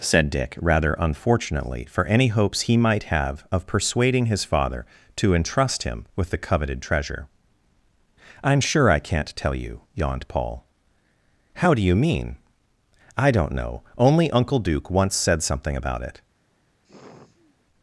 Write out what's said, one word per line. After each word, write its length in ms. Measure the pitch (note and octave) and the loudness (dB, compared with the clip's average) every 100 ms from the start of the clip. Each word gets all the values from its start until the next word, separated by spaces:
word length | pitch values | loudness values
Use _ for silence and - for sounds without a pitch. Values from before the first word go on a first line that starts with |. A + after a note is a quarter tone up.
said 300 | - F2+ D2 | 4 2 2
Dick, 260 | C#2+ B1+ - | -2 -6 -2
rather 360 | E2 D#2+ D2+ | 2 2 2
unfortunately 920 | - E2 D2 A#2+ A#2 - D2 B1 A#1+ C2 | 0 -2 -2 0 0 0 -4 -4 -10 -6
for 160 | - | -4
any 220 | - A2 B2+ | 2 2 4
hopes 340 | G#2+ G2+ - | 2 0 0
he 140 | - | 0
might 280 | A#2 A#2 G#2 | 2 2 0
have 400 | - D#2+ C#2 C#2 - | -2 -2 -2 -6 -4
of 160 | F#2 - | -4 -2
persuading 580 | G#2 - A#2+ B2+ B2+ | -2 0 0 2 2
his 180 | A#2 G2+ | 0 -2
father 420 | - D2+ C2 B1 - - _ | 0 -2 -2 -6 -12 -20 _
to 200 | - G#2 | -2 2
entrust 480 | F2 E2 - C3+ - | 2 2 0 -2 -2
him 220 | - A1+ - | -6 -8 -10
with 160 | - F2 | -6 -4
the 80 | - | -6
coveted 420 | - F2 C#2+ C2 | -2 -2 -2 -8
treasure. 460 | - D2+ D2 - C2+ _ _ _ _ _ _ _ _ _ - - | -4 -4 -4 -10 -14 _ _ _ _ _ _ _ _ _ -20 -6
"I'm 180 | - C#3 | 2 2
sure 280 | - D#3+ A#2+ | 2 4 4
I 80 | D2+ | 4
can't 380 | - D#2+ D2 | 0 -4 -4
tell 180 | - D#2+ | -4 -4
you," 280 | C2 A#1 A1+ _ | -4 -8 -12 _
yawned 340 | - C#2+ C2 - | -6 -4 -4 -6
Paul, 380 | - A#1 A#1+ _ _ _ _ _ _ _ _ _ | -6 -6 -10 _ _ _ _ _ _ _ _ _
"how 200 | - F3+ | 0 2
do 80 | B2 | 4
you 120 | F#2 | 4
mean?" 420 | F#2 D#3+ F2+ A#1+ A#1 _ _ _ _ _ _ _ | 4 2 -2 -4 -12 _ _ _ _ _ _ _
"I 140 | - C#3 | 0 2
don't 220 | A#2 D2 | 2 0
know, 320 | C2 A#1 A#1 _ | -2 -6 -8 _
only 360 | - B2 D#3+ F3 | 2 4 4 2
Uncle 260 | B2 A#2+ C3+ | 2 0 0
Duke 320 | F#2 C#2+ - | 0 -2 0
once 260 | F2+ G2 | 0 0
said 280 | - - E2 | 0 0 0
something 340 | - C#2 D#2 C2+ | 0 -4 -4 -6
about 260 | C2 A#1+ | -6 -6
it. 200 | B1+ - _ _ _ _ _ _ _ - - - - _ D#4+ C#4 _ _ | -8 -14 _ _ _ _ _ _ _ -20 -20 -20 -20 _ _ _ _ _